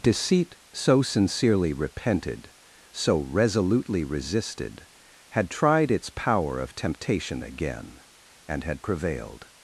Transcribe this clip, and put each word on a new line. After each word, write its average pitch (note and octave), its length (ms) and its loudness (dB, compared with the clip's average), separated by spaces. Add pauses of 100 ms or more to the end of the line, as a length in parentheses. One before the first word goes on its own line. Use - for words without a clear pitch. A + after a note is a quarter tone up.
Deceit, E3+ 540 2 (160)
so C#3 300 4
sincerely G2 680 2
repented, C#2+ 760 -4 (400)
so F#2 280 0
resolutely F#2+ 840 0
resisted, C#2+ 840 -6 (440)
had G#2 200 0
tried D#3 400 2
its G2 180 0
power E2 480 -2
of C2 160 -6
temptation D#2+ 680 -4
again, A#1+ 560 -8 (480)
and D2 160 -6
had D2+ 180 -6
prevailed. D2 680 -6 (160)